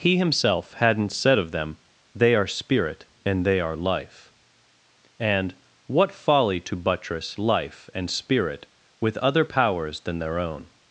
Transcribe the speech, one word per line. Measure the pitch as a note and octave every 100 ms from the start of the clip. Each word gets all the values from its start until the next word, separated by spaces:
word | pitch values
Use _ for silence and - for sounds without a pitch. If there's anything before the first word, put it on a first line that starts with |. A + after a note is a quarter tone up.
He | F3 F3+
himself | F3+ - A2+ F2 -
hadn't | - A#2 G#2+ G#2
said | - C3 B2
of | E2
them, | E2 D#2 D#2+ _ _ _ G2
'They | A#2+
are | A2+ F#2+
spirit | - - C3 D#2+ D2+ - _ G2+
and | F#2+ F#2
they | F#2+
are | E2 D#2+
life;' | F2+ E2+ C2 - - _ _ _ _ _ _ _ _ _
and | A2 G2 F#2+ - _ _ -
what | C3+ F#3+
folly | - - C#3+ A2+ F#2
to | - F#2
buttress | F2+ F2+ - E2 - -
life | A2+ G2+ C#2+ - -
and | F#2+ F2+
spirit | - - C3 E2+ C#2+ - _ _ _
with | A2 G#2+
other | C3 D3
powers | D#3 C3+ A#2 F2+ D#2 D2+
than | - E2+
their | D#2+ E2+
own! | F2 D2+ E2 _ _